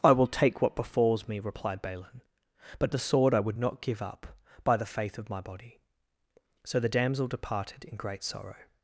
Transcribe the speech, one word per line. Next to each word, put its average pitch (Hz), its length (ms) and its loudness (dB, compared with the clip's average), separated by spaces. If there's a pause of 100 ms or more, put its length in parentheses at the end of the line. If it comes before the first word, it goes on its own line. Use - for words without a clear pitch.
"I 156 80 10
will 127 160 6
take - 340 2
what 120 140 2
befalls 113 520 2
me," 107 120 -6
replied 98 420 -6
Balin, 92 400 -10 (580)
"but 135 120 0
the 135 80 -2
sword 131 340 4
I 110 60 4
would 107 200 -2
not 120 240 -4
give 110 200 -4
up, - 260 -10 (360)
by 120 140 4
the 107 80 -2
faith 104 320 -6
of 107 120 -12
my 98 120 -6
body." 101 380 -16 (880)
So - 140 -2
the 117 100 0
damsel 127 380 2
departed - 580 -6
in - 120 -12
great 101 280 -8
sorrow. 98 340 -10 (260)